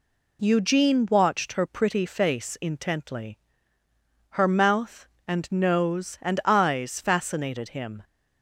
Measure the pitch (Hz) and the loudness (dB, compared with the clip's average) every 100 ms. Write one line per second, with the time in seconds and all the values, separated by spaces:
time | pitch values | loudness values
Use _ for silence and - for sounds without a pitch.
0 | _ _ _ _ 208 226 190 277 285 262 | _ _ _ _ 2 2 4 2 4 2
1 | 220 208 175 - - - 180 - 214 208 | 4 4 4 0 -6 -4 -4 0 0 0
2 | 180 - 185 123 - - 175 151 - 160 | -4 0 0 0 -6 -8 -6 -6 -4 -6
3 | - 120 110 107 _ _ _ _ _ _ | -6 -10 -10 -16 _ _ _ _ _ _
4 | _ _ _ - 190 190 196 208 233 - | _ _ _ 0 2 4 4 2 -4 -16
5 | - _ - 175 - 185 185 175 175 175 | -20 _ -6 -4 -2 0 2 2 0 -4
6 | 180 - 180 190 - 208 175 135 123 - | -8 -8 -4 -2 2 4 2 0 -6 -6
7 | - 180 - 160 139 120 117 139 117 107 | -2 -2 -2 -6 -6 -8 -10 -8 -10 -12
8 | - _ _ _ | -18 _ _ _